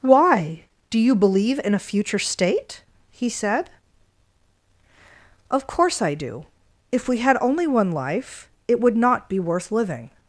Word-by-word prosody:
"Why, 260 - +5 0.3
do 230 - -1
you 245 +4 +5
believe 205 +6 +2
in 205 - 0
a 200 - +1
future 205 +1 -3
state?" 445 - -1 0.3
he 245 -2 -4
said. 220 - -2 1.8
"Of 265 +1 -1
course 350 0 +1
I - - 0
do. - - -10 0.5
If 250 0 -2
we 250 -1 +1
had 260 +1 +4
only 295 +7 +1
one 215 - +2
life, 155 - -6 0.2
it 240 0 +2
would 240 -1 +3
not 245 -1 +2
be 190 0 -2
worth 180 +2 -4
living." 170 - -3
230 Hz, 150 wpm, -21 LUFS, 195-265 Hz, 1.8 s, Why